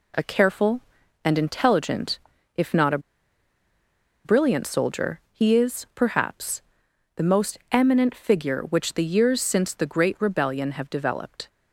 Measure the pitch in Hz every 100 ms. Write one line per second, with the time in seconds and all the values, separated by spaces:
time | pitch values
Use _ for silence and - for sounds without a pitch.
0 | _ - - - 190 - 208 247 _ _
1 | _ _ 160 156 156 - 262 180 - 127
2 | - - _ _ _ - 170 170 147 143
3 | - _ _ _ _ _ _ _ _ _
4 | _ _ - 226 302 151 - - 127 -
5 | - 170 _ _ 220 226 247 - - -
6 | 240 - - _ - - _ _ _ _
7 | _ - 170 196 208 - _ 247 262 254
8 | 254 - - 185 147 131 - - - -
9 | 165 190 240 254 - 196 185 - 147 165
10 | 175 - 208 180 135 135 139 135 135 143
11 | 139 - - - - _ _